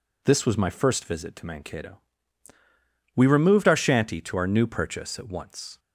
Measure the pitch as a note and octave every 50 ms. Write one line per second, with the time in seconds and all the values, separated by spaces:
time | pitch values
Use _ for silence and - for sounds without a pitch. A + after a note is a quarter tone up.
0 | _ _ _ _ _ - C#3 - - C3 G2+ G#2+ G2 G2 - - - C3+ A2+ -
1 | - - E2+ D#2 D#2+ E2 - - - E2+ D#2+ D2+ D2 - - D#2+ D#2 E2+ F#2+ _
2 | _ _ _ _ _ _ _ _ _ - _ _ _ _ _ _ _ _ _ _
3 | _ _ _ - B2+ C3+ C#3+ D3 D#3 F#3 G3+ G#3 F#3+ F#3+ D#3+ - - - C3+ A#2
4 | G#2+ - - E2 - - - F#2 F2+ F#2 G2+ A2 A#2 A2+ - - E2 D#2+ - -
5 | - - - - - - F#2 E2+ D#2 _ - - - - - _ _ _